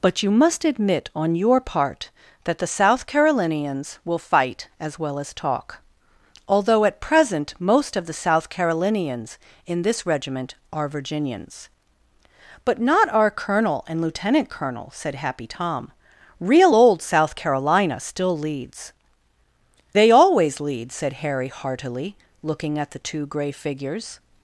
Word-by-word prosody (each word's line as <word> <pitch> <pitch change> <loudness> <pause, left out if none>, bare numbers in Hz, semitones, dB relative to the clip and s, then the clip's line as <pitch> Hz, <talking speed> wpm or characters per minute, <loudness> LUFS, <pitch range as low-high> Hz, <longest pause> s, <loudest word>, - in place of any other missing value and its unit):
But 185 +1 +2
you 200 - +1
must 320 +9 +4
admit 210 - 0
on 160 +2 -1
your 240 +9 +4
part 140 - -3 0.3
that 170 -1 -3
the 180 - -3
South 210 +8 +3
Carolinians 160 - 0
will 170 0 -2
fight 130 -6 0
as 155 -1 -8
well 150 -3 -5
as 145 - -9
talk, - - -5 0.7
although 205 +2 +4
at 205 - 0
present 225 - +2
most 225 +11 +2
of 190 -4 -4
the 160 - -8
South 160 0 0
Carolinians 165 - -2 0.3
in 175 0 -3
this 225 -2 -1
regiment 135 -4 -4 0.2
are 150 -1 -3
Virginians." 145 -5 -8 1.0
"But - - 0
not 330 - +4
our 215 -1 +4
colonel 210 +1 -1
and 165 0 -5
lieutenant 205 - 0
colonel," 135 -5 -8
said 150 -3 -7
Happy 130 -3 -7
Tom. 170 +5 -6 0.5
"Real 310 - +7
old 220 -6 +7
South 155 -2 +1
Carolina 150 +3 +1
still 185 -3 -3
leads." 150 -4 -9 1.0
"They 210 +2 +7
always 230 - +6
lead!" 130 -4 -6
said 140 -3 -5
Harry 135 -3 -4
heartily, 135 +7 -8 0.3
looking 155 -1 -4
at 145 -1 -5
the - - -14
two 150 -2 -6
gray 145 0 -5
figures. 140 +7 -8
165 Hz, 140 wpm, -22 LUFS, 145-205 Hz, 1.0 s, Real